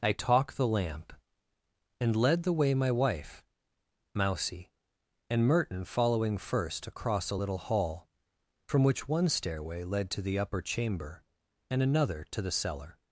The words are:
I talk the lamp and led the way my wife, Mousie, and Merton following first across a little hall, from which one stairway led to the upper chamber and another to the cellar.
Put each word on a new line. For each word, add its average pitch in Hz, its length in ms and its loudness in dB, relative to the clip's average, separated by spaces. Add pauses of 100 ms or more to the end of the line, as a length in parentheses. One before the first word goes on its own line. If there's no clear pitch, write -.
I 107 100 4
talk 127 400 2
the 131 140 0
lamp 87 460 -2 (840)
and 117 160 2
led 135 260 2
the 175 120 0
way 143 200 2
my 131 180 2
wife, 120 520 -2 (720)
Mousie, 95 560 -2 (580)
and 117 160 4
Merton 123 400 2
following 113 540 0
first - 480 -4
across - 420 -4
a 101 80 -4
little 98 240 -2
hall, 87 500 -2 (600)
from 135 160 4
which 135 240 2
one 165 200 2
stairway 82 560 -4
led 98 280 -2
to 101 100 -4
the 98 160 -2
upper 98 240 -2
chamber 90 600 -4 (440)
and 131 140 0
another 131 480 2
to 101 140 -4
the 92 80 -2
cellar. 76 480 -6 (120)